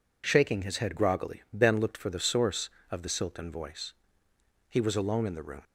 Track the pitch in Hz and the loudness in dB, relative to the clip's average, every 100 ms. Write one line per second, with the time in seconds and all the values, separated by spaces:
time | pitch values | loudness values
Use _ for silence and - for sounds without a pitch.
0 | _ _ - 147 139 104 95 - 104 87 | _ _ 4 4 4 -2 -4 -4 -4 0
1 | 101 92 - - _ 101 117 110 110 - | 2 2 -4 -10 _ 4 4 6 0 -2
2 | 104 87 - 123 113 - - - _ 90 | -6 -4 0 2 0 -2 -8 -14 _ -8
3 | 85 - 90 - 82 80 73 - - _ | -6 -4 -4 -6 -10 -8 -10 -10 -14 _
4 | _ _ _ _ _ _ _ 127 110 104 | _ _ _ _ _ _ _ 0 2 0
5 | 98 113 110 80 76 71 _ | 2 0 0 -4 -10 -12 _